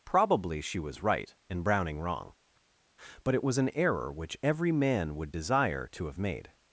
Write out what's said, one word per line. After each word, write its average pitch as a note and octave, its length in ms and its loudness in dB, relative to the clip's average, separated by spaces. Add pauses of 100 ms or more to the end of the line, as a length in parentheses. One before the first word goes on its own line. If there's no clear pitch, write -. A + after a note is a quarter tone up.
Probably A2+ 580 2
she - 180 -4
was D2+ 240 -6
right F2 320 2 (120)
and F2 160 -2
Browning F2 360 2
wrong, D#2+ 340 -4 (880)
but C3 120 0
it A#2+ 80 0
was C3 160 2
an C3 100 2
error F#2+ 420 0
which D#2+ 300 -8
every D#3+ 300 0
man B2+ 440 2
would D2+ 160 -6
desire D#2+ 600 0
to - 160 -8
have D2 140 -8
made. E2 340 -4 (200)